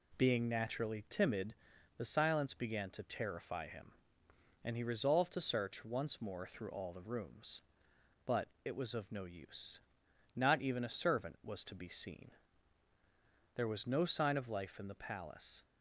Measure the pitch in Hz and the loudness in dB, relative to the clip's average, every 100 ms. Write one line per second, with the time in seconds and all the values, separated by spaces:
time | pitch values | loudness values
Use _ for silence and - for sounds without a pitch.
0 | _ - 127 123 117 113 113 - 110 110 | _ 4 4 6 2 2 0 0 -2 -2
1 | - - 185 101 101 - - - - - | -4 2 4 4 -2 -6 -20 -20 -20 -6
2 | 117 - 156 156 139 - 120 107 98 - | 0 4 4 4 0 -2 -2 -2 -2 -6
3 | 98 - 107 85 - 87 78 - - - | -8 -4 -2 -4 -4 -6 -4 -10 -16 -20
4 | _ _ _ _ - _ 120 117 117 113 | _ _ _ _ -20 _ -4 0 0 2
5 | 139 160 175 - - 113 98 - 113 120 | 6 6 4 0 0 0 0 -4 -2 -2
6 | 147 - 110 90 92 - 107 98 92 90 | 0 -2 -4 -4 -6 -6 -6 -4 -6 -6
7 | 98 120 82 62 - - _ _ _ _ | -4 -4 -6 -10 -10 -10 _ _ _ _
8 | _ _ - 117 - _ 135 110 120 117 | _ _ 0 2 0 _ -6 -2 -2 -2
9 | 101 104 92 87 - - - - _ _ | -4 -6 -6 -10 -12 -10 -10 -10 _ _
10 | _ _ _ - 131 147 131 123 120 - | _ _ _ 2 6 6 4 0 -2 2
11 | 175 131 82 - 107 101 - 95 87 - | 2 2 0 -10 -6 -6 -6 -8 -6 -4
12 | - 80 - - _ _ _ _ _ _ | -4 -8 -14 -20 _ _ _ _ _ _
13 | _ _ _ _ _ - 117 107 120 135 | _ _ _ _ _ -2 -2 0 2 2
14 | 175 - 147 143 120 104 98 - 98 - | 2 4 4 2 0 -2 -2 -6 -10 -8
15 | - 101 80 - - - - _ | -6 -6 -6 -8 -6 -6 -10 _